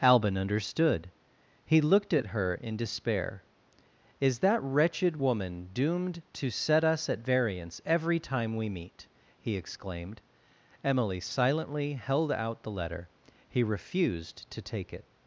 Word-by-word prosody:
Alban 120 -6 +7
understood: 105 - +1 0.5
he 160 0 +6
looked 195 +7 +4
at 155 -5 +3
her 95 -5 0
in 110 +1 -6
despair. 115 0 -2 0.8
"Is 135 -3 +2
that 210 +5 +4
wretched 155 +3 +2
woman 95 -10 -1
doomed 170 - 0
to 130 -4 -3
set 155 +7 +3
us 160 0 +2
at 115 - -2
variance 100 -10 0
every 165 +1 +2
time 115 -8 -2
we 110 -1 -2
meet!" 90 -2 -10 0.3
he 110 - -2
exclaimed. 95 +2 -8 0.6
Emily 120 -9 +1
silently 145 - 0
held 140 +4 0
out 115 0 -2
the 110 - -7
letter. 85 -1 -5 0.4
He 125 - +2
refused 105 - -2
to - - -7
take - - -7
it. - - -12
125 Hz, 140 wpm, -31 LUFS, 100-155 Hz, 0.8 s, Alban